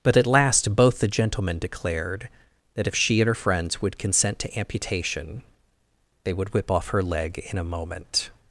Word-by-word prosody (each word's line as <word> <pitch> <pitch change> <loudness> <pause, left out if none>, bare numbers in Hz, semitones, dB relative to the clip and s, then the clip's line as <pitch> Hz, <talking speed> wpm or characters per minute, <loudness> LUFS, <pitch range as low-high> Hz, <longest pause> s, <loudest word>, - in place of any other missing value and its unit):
But 125 -1 +5
at 125 - +7
last 125 -5 +5
both 125 +1 +6
the 110 - +2
gentlemen 100 -5 -1
declared, 90 +5 -6 0.5
that - - -3
if - - -3
she 115 -1 +4
and 110 - +4
her 115 - +2
friends 90 -6 -1
would 100 -2 -3
consent 95 -4 +3
to - - -6
amputation, - - -5 0.8
they 95 - -3
would 95 +3 -5
whip 105 -2 -1
off 90 -2 0
her 100 -2 +1
leg 85 0 -5
in - - -5
a 90 - -3
moment. 85 +1 -4
95 Hz, 185 wpm, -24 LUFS, 85-115 Hz, 0.8 s, at